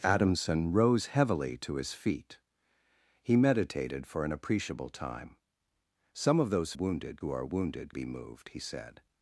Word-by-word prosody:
Adamson 90 -4 +3
rose 115 +3 +5
heavily 90 - +1
to 70 - -6
his 70 -1 -4
feet. - - -4 0.8
He 120 -1 +4
meditated 95 - +2
for 80 - -3
an 75 - -2
appreciable 100 +8 -3
time. - - -10 0.8
'Some 145 +3 +4
of 155 - +3
those 80 - 0
wounded 95 -2 -4
who - - -5
are 65 0 -4
wounded 90 +4 -4
be 65 - -7
moved,' 60 -1 -11
he - - -12
said. - - -9
90 Hz, 150 wpm, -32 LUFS, 70-110 Hz, 0.8 s, rose